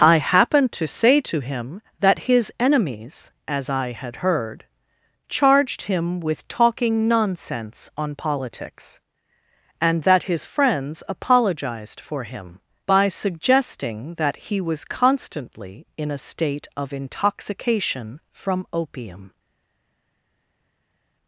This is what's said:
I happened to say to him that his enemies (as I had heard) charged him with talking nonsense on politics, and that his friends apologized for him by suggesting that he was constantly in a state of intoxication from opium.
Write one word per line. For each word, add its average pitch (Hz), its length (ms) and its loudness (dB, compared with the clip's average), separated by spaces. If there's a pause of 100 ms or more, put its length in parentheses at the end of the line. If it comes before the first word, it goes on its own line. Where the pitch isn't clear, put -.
I 165 140 8
happened 233 540 4
to - 160 -4
say 269 340 4
to 160 200 -4
him 127 420 -8 (160)
that - 260 2
his 247 340 2
enemies 170 720 -2 (180)
(as 139 220 -2
I 131 220 -2
had 120 340 -10
heard) 131 400 0 (640)
charged 277 540 4
him 175 360 -2
with 156 280 -4
talking 226 600 2
nonsense 180 880 -2
on 147 200 -4
politics, - 840 -6 (800)
and 165 220 4
that 185 220 6
his 170 240 -2
friends 160 600 0
apologized 151 920 0
for 139 240 -6
him 98 380 -12 (260)
by 196 220 6
suggesting 165 1040 0
that - 340 -2
he 202 100 0
was 165 260 -2
constantly 135 1000 -2 (120)
in 151 120 -4
a 143 80 -4
state 147 580 -4
of 143 180 -6
intoxication 143 1300 -4 (100)
from 185 420 -4
opium. 104 600 -8 (1900)